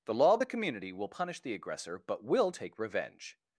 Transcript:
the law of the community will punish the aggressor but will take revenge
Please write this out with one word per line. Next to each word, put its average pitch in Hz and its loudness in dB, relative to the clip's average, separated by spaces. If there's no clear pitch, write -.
the 110 0
law 143 8
of 165 4
the 254 2
community 117 -4
will 95 -4
punish 175 -6
the 120 -4
aggressor 85 -6
but 92 -6
will 185 2
take - -8
revenge 98 -6